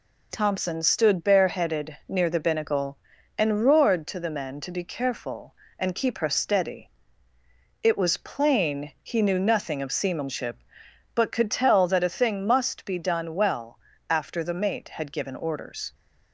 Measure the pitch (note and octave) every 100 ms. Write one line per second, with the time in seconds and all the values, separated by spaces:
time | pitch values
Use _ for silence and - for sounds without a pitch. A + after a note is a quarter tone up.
0 | _ _ _ - G#3 G3 - D#3+ E3 -
1 | A3 F#3 G3+ G3 F#3 F#3 E3+ D#3 D3 D3
2 | - F#3+ E3+ D#3+ E3 D#3+ D3+ C#3+ C#3 -
3 | _ _ _ - A3 G#3 A#3+ D#4 B3+ F3
4 | D3+ F#3 E3 D3+ C3+ C#3+ - F3 F3 -
5 | B3 - C#3 A2+ C3 _ - - F#3 F3+
6 | C4 - D3+ - - G3+ D3+ A2+ - _
7 | _ _ _ _ _ _ _ _ A3+ G#3+
8 | F3+ - - - D4+ B3 D#3+ C#3+ C#3+ _
9 | - A3+ G#3 F#3 G3 A3 - C#3+ C3+ -
10 | F#3+ E3 C#3 - A#2+ - _ - - _
11 | _ - A3+ - A3 - B3+ G3+ F3+ F#3
12 | F3 - A#3+ G3+ G3+ C4 B3 - - F3+
13 | F3+ E3+ E3 E3 G3+ C3 A#2 - _ _
14 | _ D#3+ - F3 E3 F3 G3+ D#3 - -
15 | D3 - C#3 C3 E3 D3+ - - - _
16 | _ _ _